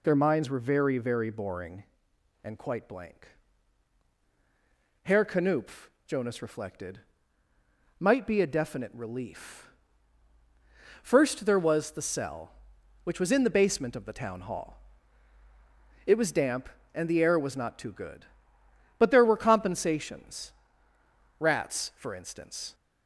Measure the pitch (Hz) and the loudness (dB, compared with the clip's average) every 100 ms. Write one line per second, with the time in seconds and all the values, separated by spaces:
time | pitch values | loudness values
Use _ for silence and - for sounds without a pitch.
0 | 165 147 147 156 135 131 117 143 139 131 | 4 4 4 2 0 -4 0 2 2 0
1 | 120 120 110 107 98 90 87 92 - _ | 0 -2 -2 -4 -6 -6 -8 -14 -18 _
2 | _ _ _ _ 104 107 - 117 - 92 | _ _ _ _ -14 -10 -8 -8 -8 -16
3 | 87 - - _ _ _ _ _ _ _ | -16 -20 -20 _ _ _ _ _ _ _
4 | _ _ _ _ _ _ _ _ _ _ | _ _ _ _ _ _ _ _ _ _
5 | - 202 208 185 180 156 98 - - _ | 2 2 2 0 2 0 -4 -20 -20 _
6 | - 143 120 - 113 - 98 - 92 98 | -6 -4 -4 -8 -12 -10 -12 -10 -14 -14
7 | _ _ _ _ _ _ _ _ _ _ | _ _ _ _ _ _ _ _ _ _
8 | 185 262 208 208 165 156 151 143 110 117 | 2 2 2 0 2 0 -2 -6 -8 -10
9 | 113 123 113 87 - - - _ _ _ | -8 -8 -8 -12 -18 -20 -20 _ _ _
10 | _ _ _ _ _ _ _ - - - | _ _ _ _ _ _ _ -20 -20 -20
11 | - 254 302 - 202 196 160 156 147 - | 4 6 6 2 2 4 4 2 0 -8
12 | - - 92 78 80 - - - _ _ | -6 -6 -6 -8 -14 -20 -20 -20 _ _
13 | - 165 180 277 240 202 196 - 127 120 | -8 -4 2 4 4 4 4 2 -6 -8
14 | 101 - 110 90 95 90 - - - _ | -12 -10 -8 -8 -8 -10 -10 -18 -20 _
15 | _ _ _ - - - _ _ _ - | _ _ _ -20 -20 -20 _ _ _ -8
16 | - 220 202 156 135 123 - - _ - | 2 2 4 0 0 -2 -8 -20 _ -6
17 | 165 165 165 170 139 135 117 - 120 98 | -2 2 4 2 0 -6 -8 -8 -14 -12
18 | 85 - - _ _ _ _ _ _ _ | -14 -14 -20 _ _ _ _ _ _ _
19 | 233 254 233 214 220 220 202 175 170 156 | 6 6 6 4 4 4 2 -2 -2 -2
20 | - - - - - _ _ _ _ _ | -6 -14 -16 -16 -16 _ _ _ _ _
21 | _ _ _ _ 160 131 - - - _ | _ _ _ _ 0 0 -4 -8 -10 _
22 | 127 92 87 - - - - _ _ _ | -10 -10 -12 -16 -16 -14 -14 _ _ _